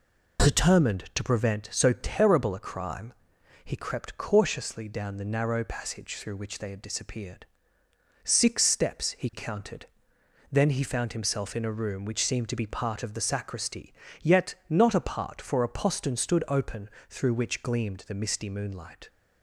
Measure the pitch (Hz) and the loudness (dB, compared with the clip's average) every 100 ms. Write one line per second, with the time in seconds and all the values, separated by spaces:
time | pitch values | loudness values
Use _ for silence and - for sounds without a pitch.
0 | _ _ _ - 143 - 170 185 135 95 | _ _ _ 4 4 6 8 8 6 2
1 | - - 117 120 117 104 - - 127 - | -6 -8 0 2 2 0 -4 4 4 4
2 | - - 214 165 120 92 - - 90 80 | -4 4 6 6 2 -4 -8 -6 -6 -8
3 | 113 - _ _ _ - - 135 - 123 | -12 -18 _ _ _ -20 -8 -6 -4 -6
4 | - - - 208 190 - - - 107 104 | -6 -12 4 4 4 -2 -8 -10 -8 -6
5 | 101 101 101 110 113 117 110 - - - | -6 -4 -4 -2 0 -2 -2 -6 -8 -10
6 | - - - 98 101 - 101 98 101 - | -12 -10 -8 -8 -8 -8 -10 -10 -10 -10
7 | - 113 95 92 - _ _ _ _ _ | -8 -10 -10 -14 -20 _ _ _ _ _
8 | _ _ - - 233 - - - 135 - | _ _ 0 4 4 4 2 2 0 -2
9 | - - 123 - - 104 - - - _ | -8 -4 -6 -4 -8 -8 -8 -14 -16 _
10 | _ _ _ _ _ 135 147 131 139 127 | _ _ _ _ _ 4 4 2 -2 -2
11 | 117 113 104 110 101 117 113 110 110 95 | -2 -2 -2 -2 -4 -4 -4 -2 -4 -2
12 | 101 110 - 127 113 113 110 - 117 110 | -4 -2 0 0 -2 -4 -4 -2 -2 -4
13 | 110 107 - 131 - 110 - - - - | -6 -4 -2 -2 -4 -8 -8 -8 -14 -20
14 | - - 147 180 - - _ 156 233 190 | -20 -6 4 4 4 -14 _ 4 6 4
15 | - - 95 - - 131 120 - 196 - | -2 -6 -8 -10 -2 0 0 0 -2 0
16 | 143 120 - 170 - 139 - 110 101 - | -4 -4 0 0 2 -2 -2 -8 -12 -18
17 | - - 127 117 117 - - 120 110 92 | -18 -2 0 2 0 -2 -2 -2 -2 -6
18 | - 101 107 - 104 101 101 92 85 - | -6 -4 -2 -4 -4 -4 -4 -6 -12 -18
19 | - _ _ _ | -20 _ _ _